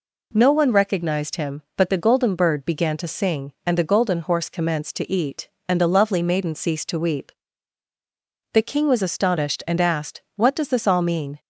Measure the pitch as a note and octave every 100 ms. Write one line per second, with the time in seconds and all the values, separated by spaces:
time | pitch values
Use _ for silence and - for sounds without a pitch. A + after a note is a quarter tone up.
0 | _ _ _ G#3+ B3+ D4 C#4+ G3+ G3 F#3
1 | E3 D3+ D3 - C#3+ C#3+ _ - F#3 F3+
2 | A3 B3+ A#3 F3+ F3 D3+ D3+ D#3 E3 D3+
3 | E3 - F#3+ D3 C#3 _ - F3 D#3+ G#3
4 | A3+ E3+ D#3+ E3+ - - E3 D#3 D3+ -
5 | E3 F#3+ D3 - - _ - F3+ E3+ F#3+
6 | G#3+ F3+ F3 F3+ F3+ D#3 F3 D#3 - E3
7 | E3+ D3 - _ _ _ _ _ _ _
8 | _ _ _ _ _ A3+ A3+ D4 D4+ A#3+
9 | F3+ - F#3 E3+ D3 - - E3+ F3 D#3
10 | D3+ - _ - A#3+ C#4 D4 B3 - F3+
11 | E3+ E3+ C#3+ D3